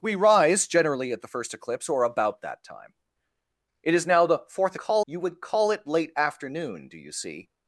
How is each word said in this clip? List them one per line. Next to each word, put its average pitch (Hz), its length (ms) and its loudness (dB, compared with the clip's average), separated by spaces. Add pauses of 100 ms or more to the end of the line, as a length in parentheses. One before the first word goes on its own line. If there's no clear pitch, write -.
We 214 140 -4
rise 190 520 4
generally 143 440 0
at 113 100 -6
the 117 60 -18
first 120 260 -8
eclipse 120 340 -8
or 135 160 0
about 110 380 0
that - 220 -12
time. 52 320 -20 (880)
It 160 100 0
is 170 140 0
now 175 180 6
the 165 240 0
fourth 190 280 -2
call; 214 280 0
you 160 140 -10
would 175 220 -6
call 214 300 0
it 208 140 -4
late 156 300 -2
afternoon. 143 720 -6
Do 82 120 -20
you 73 140 -18
see?" 85 380 -14 (180)